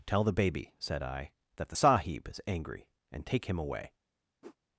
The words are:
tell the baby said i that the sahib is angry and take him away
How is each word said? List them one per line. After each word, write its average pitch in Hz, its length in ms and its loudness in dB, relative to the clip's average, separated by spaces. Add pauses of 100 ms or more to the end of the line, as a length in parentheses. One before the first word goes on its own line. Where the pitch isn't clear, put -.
tell 107 180 2
the 104 100 4
baby 87 460 0
said 71 240 -4
i 67 300 -6 (240)
that - 120 -4
the - 80 -10
sahib 98 540 4
is - 200 -12
angry 73 420 -6 (200)
and - 160 -10
take 127 200 -2
him 90 120 0
away 69 340 -4 (880)